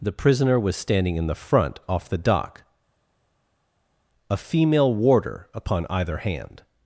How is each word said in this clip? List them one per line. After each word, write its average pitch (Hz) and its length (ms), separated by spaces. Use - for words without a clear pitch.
The 101 100
prisoner 131 480
was 98 160
standing 92 400
in 82 120
the 76 80
front - 520
off 92 220
the 95 80
dock, 87 460
a 101 60
female 151 580
warder 104 580
upon - 380
either 85 280
hand. 69 440